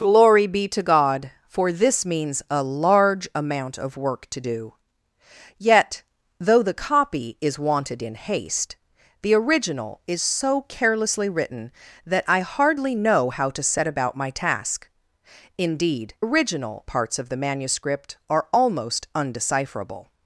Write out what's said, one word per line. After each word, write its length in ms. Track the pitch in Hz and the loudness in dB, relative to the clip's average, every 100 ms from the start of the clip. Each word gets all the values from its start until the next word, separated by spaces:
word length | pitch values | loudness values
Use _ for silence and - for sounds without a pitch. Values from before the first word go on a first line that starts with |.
Glory 460 | 202 214 226 214 208 | 6 8 8 6 4
be 200 | 202 202 | -2 -4
to 140 | - | -4
God, 480 | 180 160 139 135 139 _ _ | 2 4 4 0 -6 _ _
for 240 | - 180 | -2 0
this 360 | 170 247 - 180 | 4 2 2 -2
means 340 | 165 151 139 - | -2 -2 -6 -2
a 140 | 143 | -2
large 680 | 135 139 170 202 196 196 180 | -2 0 4 6 4 2 -6
amount 420 | 151 147 143 131 - | -4 -2 -4 -4 -6
of 200 | 135 135 | -8 -2
work 300 | 139 123 - | -2 -2 -8
to 100 | 139 | -8
do. 360 | 127 117 110 _ _ _ _ _ _ - - _ | -6 -6 -8 _ _ _ _ _ _ -20 -20 _
Yet, 460 | 208 214 - - _ _ _ _ | 6 6 6 -8 _ _ _ _
though 240 | 180 240 | 4 4
the 100 | 190 | 4
copy 640 | - - 294 277 151 117 - | -4 0 2 2 -4 -8 -4
is 180 | 151 139 | -4 -2
wanted 420 | 147 147 139 120 | 0 0 -2 -8
in 140 | 117 | -8
haste, 600 | 110 - 180 90 - - - _ _ _ _ | -10 -6 -6 -4 -8 -8 -12 _ _ _ _
the 120 | 208 | 2
original 640 | 214 233 320 202 139 107 - - | 2 2 0 -2 -6 -8 -12 -8
is 160 | 175 | -4
so 380 | - - 269 277 262 | -4 -2 -2 -2 -4
carelessly 600 | - 226 220 214 - 202 | -2 0 0 -2 -2 -2
written 440 | 165 - 123 117 _ - - - | -2 -4 -6 -12 _ -20 -20 -4
that 160 | 180 - | -4 0
I 100 | 185 | 0
hardly 560 | 180 - 285 294 269 | 0 0 2 2 -2
know 340 | 233 214 185 127 | 0 2 2 2
how 220 | - 139 | -2 -4
to 100 | 147 | -2
set 280 | 139 - 156 | -4 -2 -2
about 260 | 143 127 | -2 -4
my 160 | 135 135 | -4 -8
task. 580 | - 175 117 107 - - _ _ _ _ - _ - | -4 -2 -2 -4 -10 -12 _ _ _ _ -20 _ -4
Indeed, 580 | 170 156 170 131 110 _ | -4 0 -2 -2 -6 _
original 640 | 226 311 262 156 117 101 | -2 0 0 -4 -8 -12
parts 340 | - 127 113 - | -6 -4 -2 -6
of 80 | 127 | -6
the 100 | 131 | -4
manuscript 760 | 139 139 131 - 147 143 - - _ | -2 -4 -4 -4 -4 -4 -6 -20 _
are 180 | 156 - | -2 2
almost 560 | 226 254 160 113 - - | 2 2 0 -4 -8 -6
undecipherable. 960 | 156 139 120 - 135 139 107 95 98 - _ | -6 -4 -6 -2 -2 -4 -8 -10 -12 -16 _